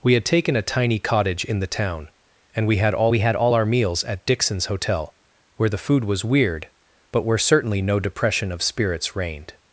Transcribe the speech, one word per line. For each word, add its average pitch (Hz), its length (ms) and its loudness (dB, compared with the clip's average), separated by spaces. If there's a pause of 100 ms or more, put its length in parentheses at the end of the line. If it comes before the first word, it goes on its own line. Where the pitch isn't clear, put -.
We 123 100 6
had 120 120 2
taken 170 300 2
a 110 60 2
tiny 120 380 0
cottage 98 460 0
in 107 140 -2
the 95 80 -2
town, 85 420 -4 (460)
and 107 120 0
we 107 100 2
had 107 160 2
all 113 200 2
we 117 100 2
had 110 160 2
all 120 180 2
our 113 120 2
meals 107 400 0
at 101 200 -8
Dixon's 107 420 -2
Hotel, 92 480 -4 (420)
where 110 120 0
the 101 80 -2
food 139 280 0
was 101 200 -2
weird, 110 440 0 (420)
but 87 140 0
where 110 140 2
certainly 110 440 2
no 101 160 2
depression 98 540 -2
of 87 100 -6
spirits 92 540 -4
reigned. 80 380 -6 (180)